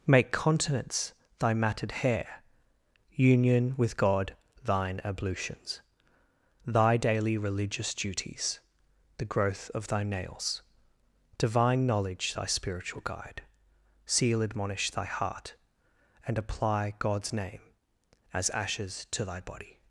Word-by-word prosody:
Make 130 -5 +8
continence 155 -5 +1 0.3
thy 115 - +3
matted 110 -1 0
hair, - - -1 0.7
union 125 -1 +6
with 120 -2 +1
God 95 -2 +2 0.3
thine 95 -1 0
ablutions, 95 -2 -5 0.8
thy 115 0 +5
daily 110 -1 +2
religious 100 +1 -2
duties 100 -3 -3 0.6
the - - -4
growth 100 -2 -1
of 110 -1 -4
thy 105 -1 0
nails, 100 -3 -3 0.7
Divine 125 +2 +4
knowledge 95 -5 0
thy - - -5
spiritual 90 -3 -2
guide; - - -8 0.6
seal 115 -3 +4
admonish 100 -2 -2
thy - - -4
heart - - -5 0.7
and 115 - -2
apply 105 -1 -1
God's 105 0 -1
name 100 -5 -5 0.7
as - - +2
ashes 95 -2 -3
to 120 - -2
thy 90 -2 -8
body. 90 - -15
105 Hz, 110 wpm, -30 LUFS, 100-115 Hz, 0.8 s, Make